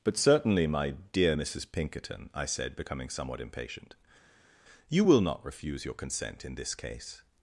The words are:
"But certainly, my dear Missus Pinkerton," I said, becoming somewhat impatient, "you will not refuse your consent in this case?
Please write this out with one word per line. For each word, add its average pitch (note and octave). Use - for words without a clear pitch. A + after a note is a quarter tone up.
"But G#2
certainly, A2+
my D2
dear E2+
Missus D2+
Pinkerton," -
I C#2+
said, C2
becoming C2+
somewhat B1+
impatient, -
"you F#3+
will D#3
not E2
refuse C#2
your B1
consent -
in C2
this -
case? -